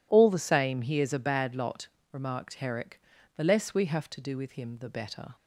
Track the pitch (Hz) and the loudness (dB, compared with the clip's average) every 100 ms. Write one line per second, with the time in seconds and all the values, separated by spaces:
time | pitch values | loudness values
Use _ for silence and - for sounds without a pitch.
0 | _ 214 226 185 - 151 135 131 120 151 | _ 8 8 6 2 2 2 -2 -2 0
1 | 139 139 131 139 131 127 120 - - _ | 0 0 0 0 -2 -4 -6 -6 -16 _
2 | _ 139 135 127 - - 131 117 - - | _ -10 -6 -6 -10 -8 -6 -6 -8 -16
3 | _ _ _ - 160 214 - 196 190 160 | _ _ _ -2 2 2 2 -2 0 -2
4 | - - 139 131 135 - 120 117 123 113 | -4 -10 -8 -6 -8 -8 -10 -10 -10 -10
5 | 110 - - - | -10 -12 -14 -16